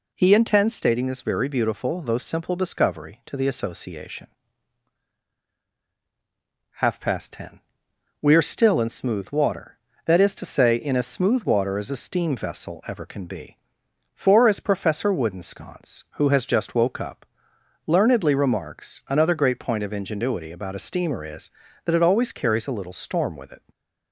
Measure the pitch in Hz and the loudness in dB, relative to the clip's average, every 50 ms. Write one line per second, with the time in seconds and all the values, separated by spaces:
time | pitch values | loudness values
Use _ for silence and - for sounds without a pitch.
0 | _ _ _ _ 185 185 196 220 233 - - 202 202 226 - - - 123 117 120 | _ _ _ _ 6 6 6 6 6 4 4 4 4 2 0 2 2 2 2 2
1 | 127 131 131 - - 113 98 95 123 143 143 127 113 110 107 - - 123 170 185 | -2 -2 -4 -4 -4 -2 0 0 -2 0 0 0 0 0 -2 -2 -4 -4 -4 -4
2 | 156 117 117 165 - - - 165 165 - 180 175 185 - - - - 98 85 80 | -2 -2 -2 -2 -2 -2 -4 -4 -2 -4 -2 -2 -2 -4 0 0 0 0 0 -6
3 | 78 82 95 _ _ - - 131 135 139 131 - - 92 85 - - 90 85 78 | -14 -14 -16 _ _ -10 -4 -2 -2 -2 0 -2 -4 -4 -4 -6 -8 -8 -10 -10
4 | 80 80 - - - _ _ _ _ _ _ _ _ _ _ _ _ _ _ _ | -12 -12 -14 -16 -16 _ _ _ _ _ _ _ _ _ _ _ _ _ _ _
5 | _ _ _ _ _ _ _ _ _ _ _ _ _ _ _ _ _ _ _ _ | _ _ _ _ _ _ _ _ _ _ _ _ _ _ _ _ _ _ _ _
6 | _ _ _ _ _ _ _ _ _ _ _ _ _ _ _ - - 120 - - | _ _ _ _ _ _ _ _ _ _ _ _ _ _ _ 0 0 0 0 -2
7 | - 117 98 87 - - - - 87 82 - 90 _ _ _ _ _ _ _ _ | -4 -2 -2 -2 -4 -8 -8 -12 -14 -14 -14 -20 _ _ _ _ _ _ _ _
8 | _ _ _ _ - 147 151 165 151 - - - 233 220 185 131 113 113 - - | _ _ _ _ 2 4 4 4 4 2 2 4 4 4 4 4 0 0 -2 -4
9 | - 127 113 101 95 - - 151 147 117 92 71 - - _ _ _ _ _ _ | -2 -2 -2 -2 -4 -2 0 0 0 0 0 -4 -12 -16 _ _ _ _ _ _
10 | _ - 165 180 196 202 - - 196 - - - 127 120 117 117 - 143 131 127 | _ 2 4 4 4 2 0 -4 -6 -2 2 4 4 4 4 2 0 0 0 0
11 | 123 - - - 180 196 247 247 208 147 113 101 98 98 98 101 104 110 139 - | 0 -2 -2 0 0 2 2 0 2 2 2 2 2 0 -2 -2 -2 -2 -4 -4
12 | - - - 180 170 165 135 113 - 87 80 - - - 85 80 - - 98 - | -4 -2 -2 -2 0 0 -2 -2 -4 -4 -4 -4 -4 -6 -8 -10 -8 -10 -8 -8
13 | 80 _ - 101 92 87 95 80 73 - _ _ _ _ _ _ _ _ _ _ | -10 _ -8 -10 -8 -8 -10 -10 -12 -14 _ _ _ _ _ _ _ _ _ _
14 | _ _ _ _ - 196 196 220 247 226 196 - _ - 196 - - 170 151 - | _ _ _ _ 4 4 6 6 6 4 2 0 _ -2 -2 0 0 0 0 0
15 | - 208 196 156 123 107 95 92 - - - - - - - - - - - - | 0 -2 0 2 0 0 -2 -2 -6 -6 -6 -8 -14 -16 -16 -18 -16 -14 -14 -14
16 | - _ _ - 147 135 143 135 - - 123 110 - - - 120 117 127 _ - | -16 _ _ 0 2 4 4 2 2 2 0 0 0 0 0 2 2 2 _ -6
17 | 95 71 - _ - _ _ _ _ _ _ _ _ _ _ _ _ - 160 185 | -8 -8 -8 _ -20 _ _ _ _ _ _ _ _ _ _ _ _ 2 2 4
18 | 214 240 247 220 185 151 139 135 143 131 117 98 78 76 78 - - - - - | 4 4 2 2 2 2 2 2 2 2 0 -2 -4 -8 -14 -12 -10 -10 -10 -10
19 | _ - 139 147 156 165 170 151 147 127 127 - - - 117 107 104 98 104 101 | _ -2 0 2 2 2 2 2 2 0 0 0 -4 -2 -2 -2 -2 -4 -4 -6
20 | 98 - 110 101 113 135 117 90 80 80 85 87 101 95 92 98 - - - 180 | -4 -4 -4 -4 -2 -2 -2 -4 -6 -8 -8 -8 -6 -6 -4 -4 -4 -2 -2 -2
21 | 180 165 131 82 78 78 76 80 - - _ _ - - - _ _ - 160 165 | -2 -2 -2 -4 -6 -8 -6 -6 -6 -8 _ _ -20 -20 -20 _ _ 0 2 4
22 | 170 170 190 220 247 - - - - 120 110 113 - - 123 104 95 90 90 - | 4 4 4 2 0 -2 -4 -2 0 0 0 0 0 -2 -4 -6 -6 -8 -8 -10
23 | - - - 175 151 101 80 71 67 65 - - _ _ _ _ _ _ _ _ | -8 -4 -2 -2 -2 -2 -4 -8 -14 -16 -16 -20 _ _ _ _ _ _ _ _
24 | _ _ | _ _